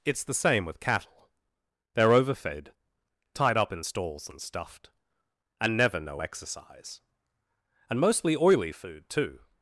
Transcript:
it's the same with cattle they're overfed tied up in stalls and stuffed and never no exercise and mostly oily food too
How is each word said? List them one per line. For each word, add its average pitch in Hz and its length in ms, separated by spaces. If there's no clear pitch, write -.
it's 143 200
the 147 100
same 117 320
with 80 140
cattle - 500
they're 113 180
overfed 117 600
tied 127 200
up 110 160
in 85 120
stalls 80 480
and - 100
stuffed - 500
and 113 160
never 117 240
no 73 220
exercise - 840
and 117 100
mostly 170 360
oily 139 360
food 80 380
too 80 300